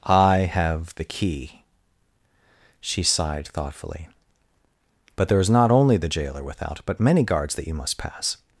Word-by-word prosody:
"I 95 0 +5
have 85 -2 -2
the 80 - -7
key," 80 -5 -6 1.2
she - - -3
sighed 75 -1 +1
thoughtfully, 75 +3 -10 1.1
"but - - -1
there 100 - +4
is 95 - +2
not 120 0 +6
only 130 -2 +6
the 85 - -4
jailer 70 -3 -5
without, 70 - -10
but - - -5
many - - +5
guards 75 0 -2
that 85 -2 -9
you 80 - -7
must 75 -4 -4
pass." - - -5
80 Hz, 155 wpm, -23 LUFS, 75-95 Hz, 1.2 s, not